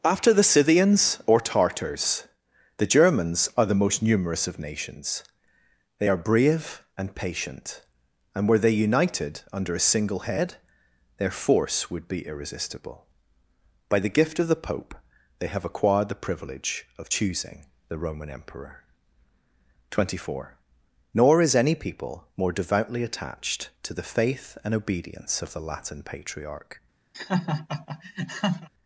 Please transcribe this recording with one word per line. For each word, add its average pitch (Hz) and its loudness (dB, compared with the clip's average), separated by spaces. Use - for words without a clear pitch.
After 190 4
the 202 6
Scythians 180 6
or 113 8
Tartars, - 0
the 107 2
Germans 113 4
are 117 6
the 101 0
most 101 2
numerous 92 0
of 87 -8
nations: - -10
they 104 0
are 90 0
brave 139 2
and 95 -8
patient; - -8
and 101 0
were 110 6
they 110 4
united 107 0
under 95 -4
a - 0
single 104 0
head, 151 -4
their 95 0
force - 0
would 85 -8
be 90 -6
irresistible. - -12
By 101 4
the 101 0
gift 156 4
of 170 2
the 165 0
pope, - -6
they 87 -4
have 98 -6
acquired 101 2
the - -8
privilege - -8
of - -14
choosing - -4
the 85 -8
Roman 78 -6
emperor; 69 -14
twenty 92 -2
four 67 -10
nor 139 8
is 139 2
any 131 4
people 76 -8
more 92 0
devoutly 101 -2
attached - -8
to - -10
the 85 -6
faith - -2
and 107 0
obedience - -4
of - -10
the 80 -8
Latin 76 -10
patriarch. - -12